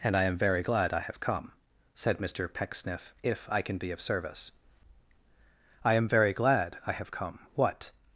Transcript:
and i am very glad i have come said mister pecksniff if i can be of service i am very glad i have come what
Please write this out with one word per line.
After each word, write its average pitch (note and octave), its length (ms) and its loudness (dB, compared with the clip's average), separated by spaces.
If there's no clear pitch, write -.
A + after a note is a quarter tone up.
and G2 140 2
i F#2+ 60 4
am F#2 140 2
very F#2 260 2
glad G2 300 2
i E2 80 0
have - 180 -10
come F#2 320 -4
said - 260 -2
mister F#2 280 -4
pecksniff - 720 -6
if - 300 -4
i G#2 100 0
can F#2+ 160 -4
be F2+ 140 -4
of E2+ 100 -6
service - 500 -4
i A2+ 100 4
am A2+ 160 4
very G#2+ 240 6
glad A2+ 500 2
i G2+ 100 -2
have - 180 -6
come - 420 -8
what - 380 0